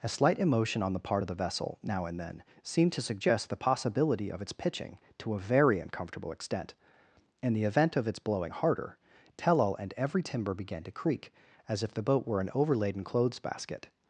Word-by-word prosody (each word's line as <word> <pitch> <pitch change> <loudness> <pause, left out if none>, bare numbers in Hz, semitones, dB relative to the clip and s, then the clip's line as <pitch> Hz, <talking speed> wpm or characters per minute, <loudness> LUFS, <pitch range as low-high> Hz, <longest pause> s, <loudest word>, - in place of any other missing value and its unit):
A - - -2
slight - - +4
emotion 110 0 +3
on 95 0 0
the 95 - -2
part 100 +1 0
of 95 - -4
the 90 - -4
vessel, - - -3
now 90 -2 -2
and 85 +1 -6
then, 85 0 -10 0.2
seemed 170 +1 +3
to 140 - -2
suggest 115 -1 +1
the - - -3
possibility 130 -3 +1
of 90 - -9
its 100 - -7
pitching - - -4 0.2
to 110 - -4
a - - -2
very 125 +3 +6
uncomfortable - - -8
extent - - -6 0.7
in 125 -3 +2
the 110 0 +1
event 150 +11 +4
of 125 -5 +1
its 110 - -3
blowing 95 -7 -2
harder; - - 0 0.4
tell 170 -2 +5
all 100 -5 +3
and 100 -1 -8
every 140 - 0
timber 115 - -3
began 95 -4 -8
to - - -12
creak, - - -2 0.4
as 110 0 -2
if 110 -1 -4
the 110 - -3
boat 135 0 +2
were 100 -4 +1
an 95 0 -3
overladen 110 -9 +2
clothes 120 +7 +1
basket. - - -7
110 Hz, 210 wpm, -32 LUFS, 95-130 Hz, 0.7 s, very